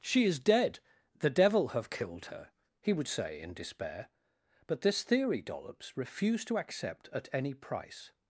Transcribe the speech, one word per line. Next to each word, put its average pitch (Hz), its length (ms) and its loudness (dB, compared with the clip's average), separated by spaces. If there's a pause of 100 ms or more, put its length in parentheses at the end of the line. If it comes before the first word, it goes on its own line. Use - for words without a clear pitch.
"She 254 240 4
is 170 140 2
dead, 214 400 4 (360)
the 151 140 2
devil 185 400 6
have 117 200 -2
killed 85 380 -6
her!" - 260 -14 (300)
he 208 120 2
would 151 160 0
say 78 320 -6
in 85 140 -10
despair, 85 560 -10 (580)
but - 140 -4
this 202 220 2
theory 240 380 2
Dollops - 540 -12
refused 202 520 -2
to 226 100 -2
accept - 540 -8
at - 200 -6
any 135 220 -2
price. - 580 -10 (180)